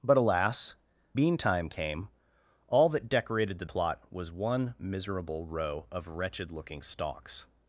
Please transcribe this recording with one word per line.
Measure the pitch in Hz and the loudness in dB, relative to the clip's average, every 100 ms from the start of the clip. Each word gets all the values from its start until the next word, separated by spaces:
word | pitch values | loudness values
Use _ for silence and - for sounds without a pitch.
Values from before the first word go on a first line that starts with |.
But | 123 135 | 8 6
alas, | 113 90 101 - - - _ _ _ | 8 6 4 2 -2 -6 _ _ _
bean | - 156 170 | 2 2 4
time | 113 90 82 | 2 2 -2
came, | - 78 76 101 _ _ _ _ _ _ | -4 -4 -4 -8 _ _ _ _ _ _
all | 127 160 | 4 4
that | 151 113 | 2 0
decorated | 127 - 110 104 92 | 0 2 0 0 -2
the | |
plot | 90 92 85 - - | -4 0 0 -2 -8
was | 92 85 | -8 -8
one | 85 110 127 123 120 | -4 -2 0 -2 -4
miserable | 98 95 95 95 82 78 82 | -6 -6 -4 -6 -4 -6 -6
row | 80 78 73 - | -4 -4 -4 -8
of | 90 82 | -10 -8
wretched | 82 92 - 85 | -6 -6 -6 -8
looking | 80 - 73 | -10 -10 -10
stalks. | - - 78 - - - - _ | -10 -6 -6 -8 -14 -14 -16 _